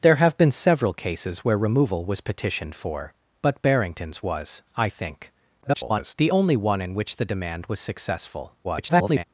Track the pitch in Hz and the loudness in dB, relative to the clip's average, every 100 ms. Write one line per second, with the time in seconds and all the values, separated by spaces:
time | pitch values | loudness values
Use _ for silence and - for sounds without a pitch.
0 | 165 147 170 - 160 - - 160 107 - | 6 6 4 6 4 4 2 4 0 -2
1 | 95 82 95 87 120 104 107 123 135 87 | -6 -4 -6 -2 0 2 2 2 2 0
2 | 87 98 - 101 101 - 80 - 87 76 | -4 -4 -4 -4 -4 -4 -8 -8 -8 -8
3 | 76 _ _ _ 147 135 143 135 92 82 | -10 _ _ _ -2 2 2 2 0 -6
4 | 82 - 95 78 76 - _ - 107 - | -10 -6 -4 -4 -6 -12 _ -2 -2 -2
5 | 85 - - _ _ _ - 131 127 107 | -10 -10 -20 _ _ _ -4 -4 0 -2
6 | - - 156 190 190 127 104 98 90 95 | -4 0 2 4 2 2 2 0 -2 -4
7 | 104 - 117 95 87 85 - 104 - - | -6 -6 -4 -4 -4 -8 -6 -6 -6 -6
8 | - 85 - - 65 _ 92 80 - 180 | -6 -6 -6 -10 -12 _ -6 -6 2 2
9 | 180 139 85 | 4 0 0